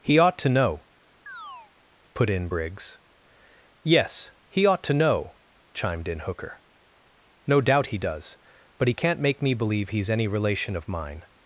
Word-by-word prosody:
"He 145 Hz, -, +4 dB
ought 180 Hz, +2 st, +6 dB
to 140 Hz, -, +2 dB
know," 130 Hz, +1 st, +2 dB, 1.3 s
put 120 Hz, -4 st, +1 dB
in 90 Hz, -3 st, -2 dB
Briggs. 85 Hz, +2 st, -4 dB, 0.9 s
"Yes; -, -, +3 dB, 0.2 s
he 195 Hz, +1 st, +3 dB
ought 190 Hz, -2 st, +4 dB
to 145 Hz, -, +1 dB
know!" 155 Hz, +1 st, +1 dB, 0.4 s
chimed 85 Hz, 0 st, -4 dB
in 80 Hz, -2 st, -5 dB
Hooker. -, -, -10 dB, 0.8 s
"No 140 Hz, 0 st, +5 dB
doubt 135 Hz, 0 st, +3 dB
he 105 Hz, -, -5 dB
does, 75 Hz, -4 st, -5 dB, 0.4 s
but 130 Hz, -, +1 dB
he 120 Hz, -, +3 dB
can't 170 Hz, +3 st, 0 dB
make 140 Hz, -1 st, 0 dB
me 135 Hz, -2 st, +2 dB
believe 105 Hz, -4 st, -2 dB
he's 105 Hz, -1 st, -2 dB
any 110 Hz, 0 st, +1 dB
relation 105 Hz, -2 st, -1 dB
of 85 Hz, -2 st, -8 dB
mine." 80 Hz, -2 st, -8 dB
110 Hz, 155 wpm, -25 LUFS, 95-140 Hz, 1.3 s, ought